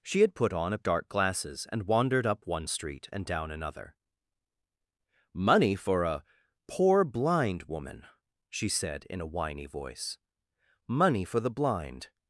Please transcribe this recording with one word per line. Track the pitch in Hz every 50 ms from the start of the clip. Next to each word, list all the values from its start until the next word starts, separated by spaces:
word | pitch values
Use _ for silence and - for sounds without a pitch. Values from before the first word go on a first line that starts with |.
| _
She | - - 190
had | 214 208 _
put | - 120 101 90
on | 85 82 87 104
a | 107
dark | _ 95 85 85 - _
glasses | - 101 98 95 92 - - 69 71 - - -
and | - 123 95 92
wandered | 110 113 123 131 131 131 113
up | 110 104 - _
one | 90 85 80 80 78
street | - - - 76 71 67 - -
and | - 98 90
down | - 90 80 80 78
another. | 78 78 80 76 71 - 50 - _ _ _ _ _ _ _ _ _ _ _ _ _ _ _ _ _ _ _ _ _ _ _ _ _ _ _ _
"Money | - 87 92 104 139 208 156 101 98
for | 98 - 101 95 90 87
a | 82 78 71 - _ _ _ _ _ _ _ _ -
poor | - - 185 190 190 202 190
blind | 147 110 117 131 160 175 165 135 104 90 82 -
woman," | - 80 78 69 64 - 57 - - _ _ _ _ _ _ _ _
she | - - 113 98
said | - - - 85 71 71 -
in | - - 92
a | 82 78
whiny | 80 87 80 78 73 71 71
voice. | 71 - 73 69 65 64 - - - - _ _ _ _ _ _ _ _ _ _ _ _ _ _ -
"Money | 117 143 180 185 131 98 90
for | - - 117
the | 113 127
blind." | 110 135 147 135 113 87 76 67 64 64 - - _ _ _